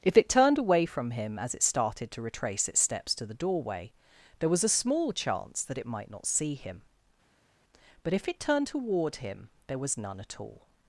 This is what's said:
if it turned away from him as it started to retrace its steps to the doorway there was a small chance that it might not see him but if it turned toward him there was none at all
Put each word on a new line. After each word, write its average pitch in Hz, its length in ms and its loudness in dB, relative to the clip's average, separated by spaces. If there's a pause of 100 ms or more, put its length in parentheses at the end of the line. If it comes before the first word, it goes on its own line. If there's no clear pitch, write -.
if 185 140 6
it - 120 8
turned 277 280 6
away 180 300 4
from 120 240 -4
him 107 260 -6
as 113 160 -6
it - 100 -2
started 113 480 0
to 117 120 -10
retrace 110 440 -4
its - 140 2
steps - 340 -2
to 120 100 -8
the 107 100 -10
doorway 117 560 -4 (480)
there 160 100 2
was 175 140 4
a 214 160 4
small 294 320 0
chance - 520 -4
that - 140 -6
it 123 80 -8
might 110 240 -8
not 101 160 -14
see 151 300 0
him 95 260 -12 (1200)
but 165 80 0
if - 160 0
it - 100 -8
turned 285 300 2
toward 196 480 -2
him 101 340 -10 (160)
there 135 140 -6
was 135 180 -4
none 98 220 -8
at - 200 -12
all 107 280 -14 (220)